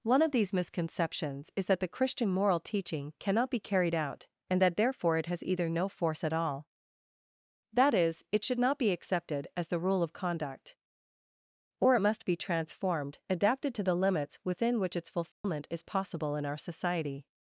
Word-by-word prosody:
One 260 +7 +5
of 320 - +2
these 220 -8 +2
misconceptions 165 -5 -2
is 195 -2 -2
that 190 -2 +4
the 185 - -1
Christian 255 +4 0
moral 190 -1 +3
teaching 165 -6 -3
cannot 230 +6 +1
be 245 - 0
carried 185 -5 +1
out, 155 -4 -2 0.2
and 185 0 +3
that 185 -2 +5
therefore 210 -8 +2
it 160 - -2
has 175 -1 -3
either 180 -2 0
no 170 +3 0
force 165 -5 -2
at 155 0 0
all 155 -3 -2 1.1
that 260 +5 +6
is, 165 -1 +2
it 210 0 +2
should 250 +1 +2
not 260 +4 +3
be 235 -8 +3
accepted 170 -5 -2
as 175 -2 -3
the 175 - 0
rule 185 +1 +2
of 165 - -2
conduct 160 -7 -5 1.0
or 255 0 +7
it 245 - +5
must 210 +2 +1
be 180 - +2
transformed, 165 -3 -2
adapted 235 - +2
to 210 - 0
the 185 -2 +2
limits 180 -5 0
within 230 +6 +1
which 185 -2 -1
its 170 -1 -3
fulfillment 170 -2 -4
is 170 0 -4
possible 170 -7 -3
in 145 -1 -3
our 145 +1 -3
society. 160 -4 -3
180 Hz, 185 wpm, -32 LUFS, 165-205 Hz, 1.1 s, or